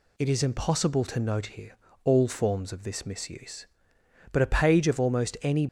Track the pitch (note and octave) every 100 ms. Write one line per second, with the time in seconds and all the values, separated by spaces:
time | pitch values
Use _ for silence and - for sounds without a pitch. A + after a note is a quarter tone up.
0 | _ _ C#3 C3 C#3 B2 - D#3 E3+ C#3
1 | B2 B2 A2+ G#2+ G#2 - G2+ - _ _
2 | - C3 B2 - A2 G2 F#2 F#2+ G2+ G2
3 | G2 F#2+ - - - - - _ _ _
4 | _ _ - C#3 C3 - D#3 E3 D#3 B2+
5 | B2+ B2 A#2+ - C#3+ D3 D3